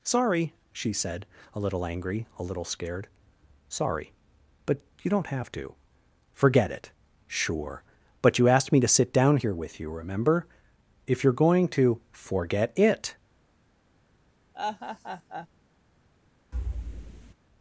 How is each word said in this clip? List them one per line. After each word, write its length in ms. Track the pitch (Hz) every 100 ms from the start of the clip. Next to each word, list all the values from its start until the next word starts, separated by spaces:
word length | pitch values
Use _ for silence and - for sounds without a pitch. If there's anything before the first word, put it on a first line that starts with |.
"Sorry," 520 | - 240 247 170 160 _ _
she 220 | - 117
said, 340 | 98 92 87 - - -
a 60 | 107
little 260 | 101 92
angry, 400 | 87 85 92 107 113 -
a 40 |
little 220 | 92 90
scared. 420 | 85 - 85 90 104 _ _ _ _ _ _
"Sorry. 440 | - 147 78 - _ _ _ _ _
But 160 | - 143 _ _
you 80 | 180
don't 160 | 202 -
have 240 | 135 117
to" 240 | - 67 - _ _ _ _ _
"Forget 380 | - 139 127 95
it." 180 | - - _ _ _ _
"Sure. 560 | - - 80 73 67 _ _ _ _
But 160 | 123 -
you 80 | 123
asked 240 | 127 -
me 80 | 143
to 80 | 120
sit 260 | - 120
down 240 | 127 135
here 200 | 143 110
with 260 | 87 78 -
you, 100 | 78
remember? 560 | 80 85 98 127 170 - _ _ _ _ _
If 200 | - 127
you're 80 | 135
going 340 | 123 160 180 180
to" 240 | - 127 113 _
"Forget 580 | - - 95 85 101 113 -
it! 380 | 220 - - - _ _ _ _ _ _ _ _ _ _ _ _ _ - 208 208 240 208 - 185 _ 165 170 _ _ _ _ _ _ _ _ _ _ - - - - - - - - - _ _